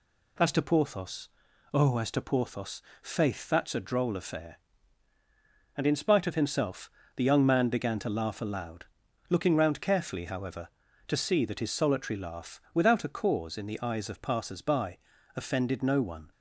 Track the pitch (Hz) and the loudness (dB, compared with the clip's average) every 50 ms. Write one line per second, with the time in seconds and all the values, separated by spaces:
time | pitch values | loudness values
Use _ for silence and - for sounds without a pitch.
0 | _ _ _ _ _ _ _ - 170 170 - 165 143 - 175 156 143 - - 101 | _ _ _ _ _ _ _ 2 2 4 4 0 2 4 4 4 4 2 -2 -10
1 | 92 - - - - _ _ _ _ _ _ _ _ _ - 143 147 139 123 117 | -8 -8 -10 -14 -14 _ _ _ _ _ _ _ _ _ 2 4 4 4 4 2
2 | 113 - - 127 - - 139 127 123 - - 101 95 - - - _ - - - | -2 -2 -4 -4 -2 0 0 0 0 -2 -4 -10 -8 -8 -12 -14 _ -20 -20 -18
3 | - - - - 160 139 135 - - - 160 160 156 - - 120 95 - 127 127 | -14 -6 0 2 2 2 2 -2 -4 0 0 0 0 0 -6 -6 -4 -2 -2 0
4 | 127 120 104 92 - - - 82 82 82 80 _ _ _ _ _ _ _ _ _ | 0 0 -2 -4 -6 -8 -10 -10 -10 -12 -18 _ _ _ _ _ _ _ _ _
5 | _ _ _ _ _ _ _ _ _ _ _ _ _ _ _ - 135 147 147 139 | _ _ _ _ _ _ _ _ _ _ _ _ _ _ _ 0 0 2 0 2
6 | - - 208 202 - 180 147 160 147 139 - 147 117 92 - - - - _ _ | 4 4 4 4 4 0 0 2 0 2 2 -2 -2 -2 -4 -12 -16 -20 _ _
7 | - _ _ - 123 131 143 143 135 135 131 127 123 120 117 120 - 117 110 104 | -20 _ _ 0 2 4 6 6 6 6 6 4 4 2 0 0 0 -2 -2 -2
8 | - 120 104 110 110 110 101 - 117 104 101 95 87 85 82 87 - _ _ _ | -4 -4 -4 -2 -2 -4 -4 -4 -6 -4 -4 -6 -8 -8 -12 -16 -20 _ _ _
9 | _ _ _ _ _ _ 180 170 - 185 165 156 156 156 147 - - - 196 180 | _ _ _ _ _ _ 0 2 4 4 4 6 4 4 2 0 0 0 0 0
10 | - - - 87 87 - 95 92 98 92 - 90 85 - _ _ _ _ _ _ | 0 -4 -6 -6 -6 -6 -6 -6 -6 -6 -8 -8 -10 -10 _ _ _ _ _ _
11 | _ - 156 139 - - 190 160 120 107 104 - 117 104 - - 160 147 139 131 | _ -4 -4 -4 0 0 2 2 2 0 -2 -4 -4 -4 0 0 2 2 2 0
12 | - - 113 98 95 85 82 85 - - - - _ _ _ 170 170 220 240 - | -2 -6 -6 -4 -4 -6 -8 -10 -10 -12 -18 -20 _ _ _ 2 4 4 4 2
13 | - 143 _ - - 202 151 92 82 80 - 110 101 104 107 - - 120 113 110 | 0 -8 _ -2 0 0 0 0 -2 -6 -8 -8 -6 -6 -6 -4 -4 -2 -2 -4
14 | 101 - 98 - - - 123 113 - - 98 87 - - 147 131 107 92 87 _ | -4 -6 -10 -8 -4 -2 -2 -2 -4 -6 -12 -6 -2 0 0 0 0 -4 -8 _
15 | _ _ _ _ _ _ _ 131 - - - 131 127 120 135 117 127 131 139 143 | _ _ _ _ _ _ _ -10 -4 -2 0 0 2 0 0 0 0 2 2 2
16 | 123 90 82 80 78 - _ _ | 2 0 -4 -10 -14 -18 _ _